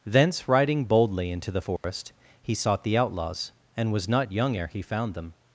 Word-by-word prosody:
Thence 140 - +4
riding 140 +2 +4
boldly 105 -5 +3
into 90 +4 -6
the 95 -1 -2
forest, 90 -1 -5 0.3
he 115 - -3
sought 105 -2 0
the 110 0 +1
outlaws, 90 -8 -1 0.2
and 115 -1 -1
was 105 -4 -1
not 125 0 +1
young 120 +5 0
ere 85 -6 -4
he 100 - -6
found 110 +1 -4
them. 85 0 -11
105 Hz, 195 wpm, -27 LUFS, 90-120 Hz, 0.3 s, Thence